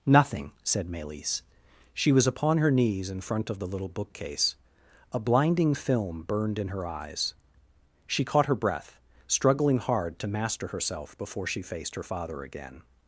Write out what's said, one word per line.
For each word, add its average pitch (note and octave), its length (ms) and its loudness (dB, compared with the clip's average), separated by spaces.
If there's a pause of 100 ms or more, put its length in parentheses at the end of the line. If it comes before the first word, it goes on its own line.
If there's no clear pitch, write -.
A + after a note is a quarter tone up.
"Nothing," C3+ 460 6 (120)
said F2+ 240 -2
Mélisse. D2+ 540 -6 (520)
She - 180 2
was C3 140 8
upon D3+ 320 2
her D#3 140 4
knees G#2+ 380 2
in F#2+ 120 -6
front A2 280 -2
of G2 100 -4
the F#2+ 80 -4
little F#2+ 220 -4
bookcase. - 640 -4 (560)
A B2 80 -2
blinding D3 540 4
film G2+ 500 -2
burned G#2+ 340 -2
in G2+ 120 -4
her F#2+ 160 -6
eyes. D2+ 480 -6 (760)
She - 180 0
caught C#3+ 220 4
her C#3+ 80 2
breath, G2 440 -2 (280)
struggling C#3 500 2
hard F#2+ 420 -2
to - 80 -4
master G#2+ 400 -4
herself E2 520 -6
before G2 300 -8
she - 160 -6
faced E2 320 -8
her F2+ 80 -6
father E2 400 -6
again. C2 400 -14 (240)